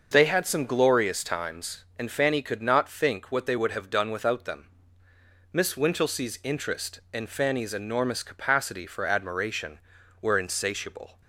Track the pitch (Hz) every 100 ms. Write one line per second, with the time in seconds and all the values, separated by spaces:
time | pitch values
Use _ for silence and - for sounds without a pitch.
0 | _ 143 151 185 175 165 127 123 131 123
1 | 101 90 - 85 85 82 - - - -
2 | 120 - 143 151 135 113 117 135 - -
3 | 147 98 - 127 123 123 110 107 95 107
4 | 107 107 117 123 - 73 - _ - _
5 | - _ - _ _ 156 180 - 151 175
6 | 156 - 123 - 131 143 - - - -
7 | _ 117 110 - 135 131 107 104 104 117
8 | 127 113 - - - 135 - 95 85 -
9 | 90 101 95 90 107 - 78 76 _ -
10 | - - 110 101 92 - 101 101 98 -
11 | - _